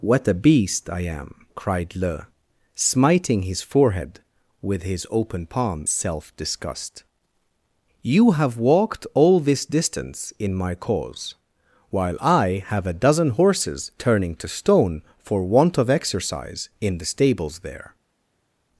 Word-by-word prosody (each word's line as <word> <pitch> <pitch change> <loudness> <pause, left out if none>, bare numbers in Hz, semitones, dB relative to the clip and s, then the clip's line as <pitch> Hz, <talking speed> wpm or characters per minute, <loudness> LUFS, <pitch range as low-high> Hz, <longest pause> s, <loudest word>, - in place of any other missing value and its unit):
"What 125 +4 +1
a 105 - +4
beast 100 - +3
I 85 +1 -6
am!" 80 -5 -10
cried 90 -2 -5
Le, 90 -5 -5 0.5
smiting 135 - +3
his 95 -1 -5
forehead 125 -10 +1 0.4
with 100 -2 -4
his 90 -1 -6
open 110 -6 -3
palm 95 -7 -4
self - - -2
disgust. - - -7 1.0
"You 220 - +5
have 145 -7 0
walked 160 - +2
all 175 +6 +6
this 140 -3 0
distance 150 - -3
in 100 -3 -3
my 90 -1 -4
cause, - - -6 0.5
while 90 -3 -2
I 95 +1 +2
have 100 -3 -4
a 90 - -3
dozen 145 - +3
horses 190 - +1
turning 100 -9 +1
to - - -10
stone 90 - +2 0.2
for 100 -3 -3
want 135 - +4
of 130 0 +3
exercise 150 - -3
in 95 -5 -3
the 90 - -12
stables 90 - 0
there." - - -14
105 Hz, 135 wpm, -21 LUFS, 90-140 Hz, 1.0 s, all